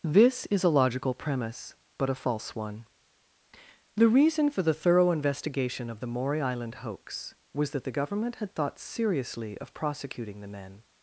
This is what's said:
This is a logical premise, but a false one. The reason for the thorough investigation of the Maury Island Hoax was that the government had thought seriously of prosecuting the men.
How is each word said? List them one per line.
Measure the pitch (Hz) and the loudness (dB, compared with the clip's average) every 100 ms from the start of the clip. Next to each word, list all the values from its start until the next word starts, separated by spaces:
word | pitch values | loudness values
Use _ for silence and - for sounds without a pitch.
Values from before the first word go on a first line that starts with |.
This | 156 165 240 - - | 4 6 6 4 -2
is | 202 | 2
a | 180 | 4
logical | 147 127 123 135 | 4 4 2 -2
premise, | 123 151 135 113 - - _ _ - | -4 -2 -2 -4 -8 -18 _ _ -4
but | 135 | -2
a | |
false | 127 131 110 - | -2 -2 -4 -6
one. | 113 107 107 113 _ _ _ _ _ _ - - _ _ | -8 -8 -8 -16 _ _ _ _ _ _ -20 -20 _ _
The | - 226 | 4 6
reason | 247 302 311 294 | 8 4 4 0
for | 240 | 2
the | 160 | 0
thorough | 151 180 175 180 | 2 4 6 4
investigation | 160 143 139 156 135 127 - 117 | 2 0 -2 -4 -2 -2 -4 -6
of | 110 | -6
the | 123 | -6
Maury | 120 135 151 | -2 -2 -2
Island | 135 123 117 - | -2 -2 -6 -8
Hoax | 127 98 - - - _ _ | -8 -10 -10 -12 -12 _ _
was | 139 147 | -4 -2
that | 135 | -2
the | 131 | -4
government | 131 143 202 233 - | -4 -4 -4 -4 -6
had | 208 | -8
thought | - 143 - | -4 -4 -6
seriously | - - 220 160 123 - 110 104 | -12 -4 0 0 -4 -8 -8 -10
of | - | -12
prosecuting | - 151 143 135 - 107 101 | -6 -6 -6 -10 -8 -10 -10
the | 101 | -12
men. | 101 95 98 _ _ | -12 -12 -18 _ _